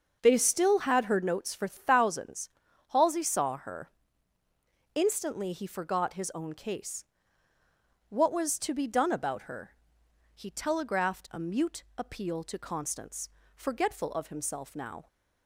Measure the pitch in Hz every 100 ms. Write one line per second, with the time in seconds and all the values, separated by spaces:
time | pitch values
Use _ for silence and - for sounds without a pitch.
0 | _ _ 240 247 - - 370 403 269 254
1 | 214 202 180 - - - 196 - - 254
2 | 220 170 - - - _ _ _ _ 254
3 | 330 320 311 190 139 135 - 85 - _
4 | _ _ _ _ _ _ _ _ _ -
5 | 392 - 320 226 190 170 196 - 165 185
6 | 175 185 185 165 160 156 220 190 - -
7 | - _ _ _ _ _ _ _ _ _
8 | _ 208 311 339 320 - - 277 269 247
9 | 311 208 139 131 - 120 - _ _ _
10 | _ _ _ - 196 - - 320 269 190
11 | 185 190 - 160 165 214 339 - _ -
12 | 156 - 185 165 165 - - 160 147 -
13 | 104 - - _ _ _ - 233 392 -
14 | 151 160 151 151 - 143 139 147 120 87
15 | - _ _ _